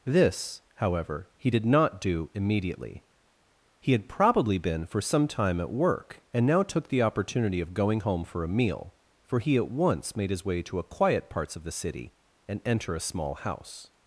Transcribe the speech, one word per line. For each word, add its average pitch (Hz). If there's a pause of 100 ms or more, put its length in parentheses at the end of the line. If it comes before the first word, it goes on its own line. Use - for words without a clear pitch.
This, 139 (140)
however, 87
he 127
did 113
not 135
do 82
immediately. 92 (760)
He 139
had 113
probably 190
been 82
for 104
some 147
time 92
at 82
work, 139 (120)
and 120
now 170
took -
the 127
opportunity 107
of 85
going 107
home 90
for 82
a 80
meal, 95 (280)
for 123
he 143
at 92
once 131
made 98
his 95
way 87
to 90
a 85
quiet 156
parts -
of 80
the 82
city, 62 (340)
and 101
enter 110
a 80
small 78
house. - (160)